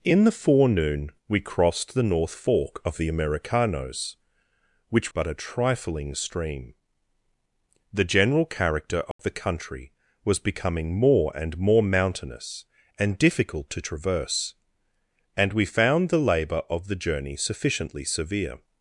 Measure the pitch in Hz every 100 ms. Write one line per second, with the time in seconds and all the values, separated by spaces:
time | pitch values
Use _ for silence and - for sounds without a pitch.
0 | 185 180 220 - - 139 135 95 78 73
1 | 73 _ _ 104 - - 87 - - 131
2 | 113 82 82 - - 104 69 - 87 -
3 | 80 80 76 76 - 120 120 73 65 -
4 | - - _ _ _ _ _ _ _ 113
5 | - 87 80 73 - - 123 123 - 78
6 | 71 69 - 87 80 71 60 _ _ _
7 | _ _ _ _ _ _ _ _ _ 101
8 | 87 98 104 151 160 - 87 78 - 85
9 | - - - - 101 82 - 65 64 _
10 | _ _ - 95 104 - 92 85 80 92
11 | 131 123 76 69 80 80 98 113 101 95
12 | 95 90 67 60 - - _ _ _ -
13 | 104 98 160 - - 78 71 - - 76
14 | 92 90 65 - - _ _ _ _ _
15 | _ _ _ - 98 107 98 - 117 156
16 | 180 165 127 82 78 80 - 85 95 92
17 | 85 73 69 71 - - 143 - 82 71
18 | 69 - 78 101 80 60 _ _